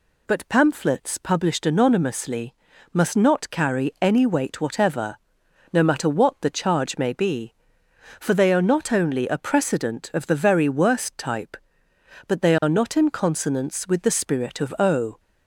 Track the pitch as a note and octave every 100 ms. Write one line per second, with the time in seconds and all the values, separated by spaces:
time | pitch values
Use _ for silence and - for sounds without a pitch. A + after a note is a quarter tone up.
0 | _ _ - G3+ - A#3 D4+ - D#3 C3
1 | - - - F3+ F3 - D#3+ D#3+ B3+ A3
2 | C3+ - - A#2+ A#2 _ _ _ _ F3
3 | F3 G#3 A#3+ D4+ - - D3 C3 C#3 -
4 | F#3 A3+ B3+ E3 C3 - D#3 - G3+ C3+
5 | G#2+ G#2+ _ _ _ _ _ E3+ D#3+ C#3
6 | D#3+ D3 C#4 - C#3+ - G3 E3 C3+ -
7 | B2+ A#2+ G3 B2+ A2+ _ _ _ _ _
8 | - - - G3 F#3+ F3+ F#3 D4+ - G#3+
9 | E3 C3 B2 D3+ - C#4+ - D#3+ A#2+ A#2
10 | - D#3+ - D3+ G3+ F3+ D3 C3+ G3 B3
11 | - - - A2+ - - _ _ _ _
12 | _ - - F3 F3 D#3+ D3+ F3 A#3 D#4
13 | D#4 - F3+ D#3 D3+ C3+ C#3 - - F3+
14 | A#3 - - C3+ A#2+ - C#3 - G3 C#3
15 | A2+ - _ _